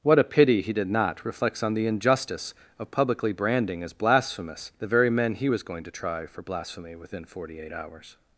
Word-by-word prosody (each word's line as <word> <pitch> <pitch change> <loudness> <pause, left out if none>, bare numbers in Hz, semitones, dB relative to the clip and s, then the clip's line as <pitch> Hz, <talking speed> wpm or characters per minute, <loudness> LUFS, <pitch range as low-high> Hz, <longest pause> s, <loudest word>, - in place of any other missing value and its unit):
What 155 +1 +6
a - - +8
pity 125 -9 +5
he 110 - -5
did 105 -3 -2
not 110 +2 -1
reflects - - -3
on 110 -1 -1
the 110 0 -1
injustice 125 +5 0 0.2
of - - -10
publicly 120 -5 0
branding 100 -3 -1
as 85 0 -10
blasphemous 110 - 0
the - - -7
very 120 +1 +4
men 115 -2 0
he 135 - -3
was 120 -7 +1
going 85 -1 -10
to - - -14
try 80 -1 -6
for - - -15
blasphemy 85 -1 -10
within 85 - -13
forty 80 0 -13
eight 80 -1 -13
hours - - -13
110 Hz, 210 wpm, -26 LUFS, 85-125 Hz, 0.2 s, a